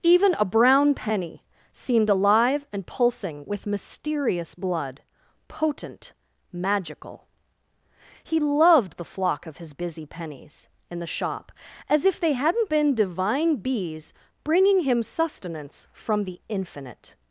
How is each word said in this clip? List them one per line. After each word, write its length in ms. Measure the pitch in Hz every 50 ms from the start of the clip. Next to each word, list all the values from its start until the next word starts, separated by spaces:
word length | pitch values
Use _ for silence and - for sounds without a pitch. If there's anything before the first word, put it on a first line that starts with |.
| -
Even 320 | 339 349 349 381 392 349 -
a 60 | 208
brown 480 | 185 214 220 240 254 269 277 285 294 277
penny 480 | - - - 220 196 180 160 151 - _ _ _ _ _ _ _
seemed 360 | - - - 247 226 214 202
alive 560 | 202 190 196 202 208 226 233 254 277 294 285 _ -
and 120 | 202 175
pulsing 580 | - - - 247 240 240 - - 170 147 147 -
with 220 | - 202 196 -
mysterious 880 | 208 202 202 - - - - - 302 302 294 285 247 180 175 165 - -
blood, 460 | - 180 185 180 160 143 135 135 - _ _ _ _ _ _ _ _ _
potent, 680 | _ - - 311 311 285 - - 139 113 - - - _ _ _ _ _ _ _ _
magical. 760 | - 175 180 190 208 202 175 - 151 _ - 95 - - _ _ _ _ _ _ _ _ _ _ _ _ _ _ _ _ - - - - _
He 160 | - 320 320
loved 580 | 294 285 285 294 311 349 339 277 202 170 -
the 80 | - 165
flock 400 | - - - 190 180 151 143 -
of 120 | 165 147
his 160 | - 170 156 143
busy 320 | - 175 175 156 170 156
pennies, 600 | - - 165 170 156 147 135 92 - - - - _ _ _ _ _
in 80 | 175 170
the 80 | 170
shop, 440 | 165 - - 190 160 143 117 - - _ - - - - - - -
as 160 | 294 302 294
if 140 | 381 - -
they 140 | 359 320 277
hadn't 360 | 240 262 311 381 466 440 -
been 240 | 302 302 302 294 254
divine 640 | 214 208 185 170 170 185 202 240 285 320 339 311
bees 580 | 214 180 254 269 220 185 160 156 156 - - _ _ _ _ _ _ _
bringing 380 | 294 311 370 381 403 392 381
him 200 | 302 269 247 240
sustenance 840 | 226 - - - 320 311 - - - 175 165 156 147 151 - - - _
from 340 | _ - - - 214 208 202
the 140 | 180 180 - _ -
infinite. 680 | 226 190 190 - - 143 139 127 110 _ - - - _ _ _